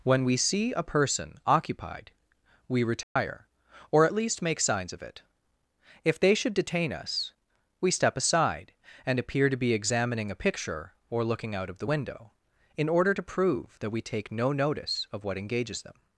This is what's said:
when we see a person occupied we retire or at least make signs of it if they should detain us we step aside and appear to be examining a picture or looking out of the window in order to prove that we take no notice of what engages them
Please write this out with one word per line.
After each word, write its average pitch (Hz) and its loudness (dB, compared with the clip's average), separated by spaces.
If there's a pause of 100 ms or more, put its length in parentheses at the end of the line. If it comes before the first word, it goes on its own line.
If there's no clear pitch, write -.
when 131 4
we 127 4
see 214 0
a - -2
person 139 -2
occupied 131 0 (580)
we 123 2
retire 113 -4 (440)
or 156 8
at 160 4
least 226 -2
make 165 -2
signs 95 -2
of 87 -12
it - -16 (840)
if 160 2
they 190 6
should 214 0
detain 170 0
us - -6 (480)
we 185 2
step - 2
aside 131 0 (340)
and 127 0
appear 139 2
to 131 0
be 120 2
examining 113 -2
a - -10
picture 87 -4 (180)
or 117 0
looking 113 -4
out 95 -6
of 95 -14
the 110 -4
window 139 -4 (460)
in 151 0
order 175 4
to 196 -2
prove 180 -2
that 107 -4
we 113 -2
take - -6
no 120 0
notice 139 -2
of 101 -10
what 95 -2
engages 104 -4
them - -18 (240)